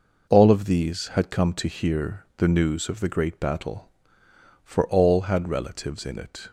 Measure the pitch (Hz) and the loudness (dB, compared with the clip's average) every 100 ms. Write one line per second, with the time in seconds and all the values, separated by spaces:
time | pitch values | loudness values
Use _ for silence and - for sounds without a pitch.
0 | _ _ _ 104 107 101 98 87 82 90 | _ _ _ 8 8 6 2 0 0 -6
1 | - - 92 - 87 87 - - 90 78 | -4 -4 -2 0 0 -2 -8 -4 -2 -2
2 | 76 98 _ - 87 85 82 78 - - | -4 -8 _ -2 2 2 2 -2 -8 -6
3 | 92 - 80 - 73 80 - 55 - _ | -6 -2 -4 -4 -6 -6 -8 -12 -18 _
4 | _ _ _ _ _ _ _ - - 95 | _ _ _ _ _ _ _ -4 0 4
5 | 90 90 92 95 87 67 64 - 71 73 | 4 2 0 -4 -2 -6 -8 -10 -12 -10
6 | 69 53 - - - | -12 -12 -14 -18 -20